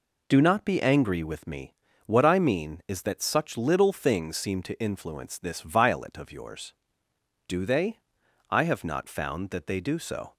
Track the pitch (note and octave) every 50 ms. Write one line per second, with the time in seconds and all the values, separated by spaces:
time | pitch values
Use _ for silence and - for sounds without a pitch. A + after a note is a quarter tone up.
0 | _ _ _ _ _ _ C#3 C3+ D3 E3+ F#3+ G#3+ _ - F#3+ - - B2+ C#3 C#3+
1 | C3 G#2 F2+ E2+ D#2+ D#2 D#2 - - - D2+ C#2 C2 - _ _ _ _ _ _
2 | _ - G#2 A#2+ C3+ D#3 F3+ F#3+ F3+ C#3 G2+ E2+ D#2 D2+ D2+ - - - G2 F2+
3 | - G#2 F#2+ _ - - - D3+ D#3 - - A#2+ A2+ C#3 F3 F#3 G3 G3 - -
4 | - D3 A2 F2 D#2+ D#2+ D#2 - - G#2+ G2 F#2+ F2 - G2+ _ A2+ G#2 G2 -
5 | - E2 D#2 C#2 B1+ - - - - F2 D#2+ - - D#2+ D#2 A2+ A#2 B2 F2+ C2+
6 | B1 - - - C#2+ - D2 A#1 A#1 A2+ G#2 - - - _ _ _ _ _ _
7 | _ _ _ _ _ _ _ _ _ - F2+ F2+ F#2+ G#2 B2+ D3+ F3+ A3+ A3 _
8 | _ _ _ _ _ _ _ _ _ _ - A#2 D#3 E3+ C#3 - - E2+ D2 C2+
9 | - - - - D2+ C#2+ D#2+ E2+ G2 F#2+ - F2+ - - F#2+ F#2+ F2 C3+ D3+ E3+
10 | - - - - A#1+ - _